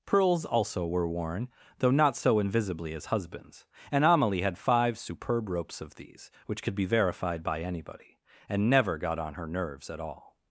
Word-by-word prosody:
Pearls 180 -4 +3
also 105 -6 0
were 85 0 0
worn, 85 +7 -4 0.3
though 125 -1 +4
not 145 -1 +5
so 110 - +3
invisibly 95 -6 -1
as 80 - -8
husbands, 95 -7 -6 0.2
and 140 0 +3
Amelie 115 - +5
had 95 -2 -1
five 120 -2 +3
superb 110 +5 -4
ropes 85 -2 -4
of - - -12
these, - - -17 0.2
which - - -5
could - - -3
be 100 -1 0
verified 90 -5 0
by 80 0 -2
anybody, 85 -2 -9 0.3
and 100 +2 +1
never 130 -11 +5
got 80 +1 -3
on 80 -2 -6
her 85 -1 -8
nerves 80 -5 -6
at - - -9
all. - - -11
95 Hz, 185 wpm, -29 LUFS, 85-120 Hz, 0.3 s, not